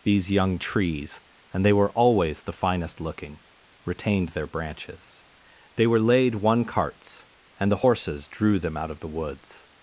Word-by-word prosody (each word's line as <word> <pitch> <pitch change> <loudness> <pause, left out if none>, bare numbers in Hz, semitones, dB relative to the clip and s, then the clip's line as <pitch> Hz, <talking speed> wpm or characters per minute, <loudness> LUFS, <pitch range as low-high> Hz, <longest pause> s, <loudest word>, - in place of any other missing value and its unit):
These 100 -2 +2
young 95 -2 +2
trees, 85 -6 -3 0.3
and 95 - -1
they 105 0 +6
were 100 0 +3
always 115 - +3
the - - -8
finest 90 -3 -2
looking, 75 +1 -10 0.4
retained 90 0 -1
their 80 - -5
branches; 80 -2 -10 0.5
they 115 - +4
were 115 0 +4
laid 125 +2 +4
one 110 +3 +2
carts, - - -4 0.3
and 100 +1 +1
the 105 +5 +1
horses 90 - +1
drew 105 -3 +1
them 80 -3 -4
out 80 +1 -5
of 75 - -15
the 80 - -9
woods. 80 0 -9
95 Hz, 165 wpm, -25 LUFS, 80-110 Hz, 0.5 s, they